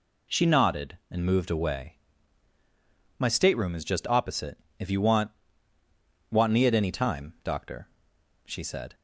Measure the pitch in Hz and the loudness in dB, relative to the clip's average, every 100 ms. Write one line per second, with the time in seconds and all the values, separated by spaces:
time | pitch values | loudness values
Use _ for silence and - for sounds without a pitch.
0 | _ _ _ - 170 147 104 76 71 - | _ _ _ 0 4 4 4 0 -8 -12
1 | _ 87 87 92 82 80 82 67 67 _ | _ -4 2 2 2 -2 0 -2 -8 _
2 | _ _ _ _ _ _ _ _ _ _ | _ _ _ _ _ _ _ _ _ _
3 | _ _ 123 - 190 127 92 85 - 90 | _ _ -2 4 2 4 -2 -4 -4 -4
4 | - 120 107 - 76 - _ _ 95 98 | 0 0 0 -8 -10 -12 _ _ -2 0
5 | 107 110 107 _ _ _ _ _ _ _ | 4 2 0 _ _ _ _ _ _ _
6 | _ _ _ 110 113 110 127 110 98 - | _ _ _ 2 2 4 4 2 0 -2
7 | 127 73 73 _ - 73 - 64 - _ | -4 -4 -10 _ -6 -6 -6 -14 -14 _
8 | _ _ _ _ - - 80 71 62 - | _ _ _ _ -14 -12 -8 -10 -12 -14